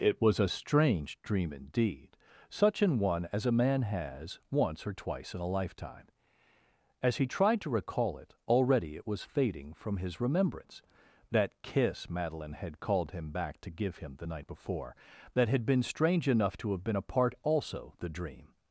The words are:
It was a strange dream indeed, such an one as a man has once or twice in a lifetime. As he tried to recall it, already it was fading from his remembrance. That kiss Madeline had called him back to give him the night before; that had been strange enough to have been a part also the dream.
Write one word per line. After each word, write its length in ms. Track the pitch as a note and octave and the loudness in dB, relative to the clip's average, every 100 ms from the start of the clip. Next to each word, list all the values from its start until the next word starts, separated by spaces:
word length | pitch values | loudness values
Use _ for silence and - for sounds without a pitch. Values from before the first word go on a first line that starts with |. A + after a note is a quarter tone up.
It 180 | G#2+ G2 | 2 4
was 200 | A2 G#2 | 4 6
a 80 | G2 | 2
strange 720 | - - D3 D#3 F2+ D2+ - | 0 2 4 4 2 -2 -10
dream 320 | - G2+ E2+ | -2 0 0
indeed, 640 | C#2+ C#2 A#2 A2+ D2 C#2+ _ - - - | -4 -4 0 0 0 -16 _ -20 -20 -18
such 320 | - G#3 - | 2 2 4
an 160 | G3+ B2+ | 2 4
one 320 | G2 E2+ F2 | 2 0 -2
as 140 | G#2 | -2
a 60 | A#2 | 2
man 320 | A#2 B2+ C3+ | 2 4 2
has 560 | G#2+ G2+ C#2+ C2+ A2+ - _ | 0 -2 -4 -8 -12 -14 _
once 380 | C#3 G#2 D#2 G#2 | 0 0 -2 -8
or 80 | |
twice 400 | G2 - C2+ - | -8 -6 -8 -8
in 40 | F2+ | -6
a 100 | F2 | -2
lifetime. 580 | F#2+ F#2 - C#2 B1 - _ _ _ _ _ _ _ _ _ | -2 -4 -6 -12 -12 -20 _ _ _ _ _ _ _ _ _
As 140 | B2+ A#2+ | -2 0
he 100 | C3 | -2
tried 340 | - G3 A#3 | 2 2 2
to 80 | D#3 | 0
recall 480 | A2+ - - A2+ C#2+ | -2 -2 -2 -2 -4
it, 160 | D2 _ - | -14 _ 2
already 480 | A#2+ B2+ B2+ D#2+ | 4 6 4 2
it 100 | D2+ | -8
was 180 | - G#2 | -6 -6
fading 520 | - - B2+ D#2 C#2+ | -2 0 0 -2 -12
from 220 | D#2+ A2 G2+ | -10 -4 -2
his 220 | F#2 E2 | -4 -2
remembrance. 640 | B2 D#3 F#3+ - - - _ _ - _ _ | 0 2 0 -2 -14 -20 _ _ -20 _ _
That 320 | A2 G2+ _ | 0 0 _
kiss 480 | - C#3+ A#2 - - | -4 0 0 -2 -6
Madeline 440 | F2 E2 D#2+ D2+ | -4 -4 -6 -10
had 260 | D2+ F#2 D#2 | -8 -8 -8
called 320 | - G2 E2 | 0 0 0
him 200 | F2 D#2 | -6 -6
back 300 | E2+ E2 - | -4 -6 -8
to 80 | - | -14
give 280 | E2 G2+ - | -4 -4 -4
him 180 | D#2 C#2 | -12 -8
the 80 | |
night 260 | E2 D#2+ C#2+ | -8 -8 -10
before; 480 | - - E2+ B1 - - - - | -12 -6 -6 -6 -14 -20 -20 -4
that 160 | B2+ A#2 | 0 2
had 160 | B2 | 2
been 160 | A2+ C3 | 2 2
strange 480 | A#2+ - D#3+ F3+ C3+ | 2 2 2 4 4
enough 300 | A#2 G2 - | 4 4 0
to 140 | A2 | -2
have 120 | F#2+ | -2
been 120 | G2+ G2+ | 0 -2
a 40 | |
part 320 | - B2+ B2 - | 0 2 2 0
also 540 | D3 D#3 - D2 A#1 - | 0 0 -2 -10 -10 -8
the 140 | F2 | -6
dream. 420 | D#2+ E2 - - _ _ | -4 -8 -8 -20 _ _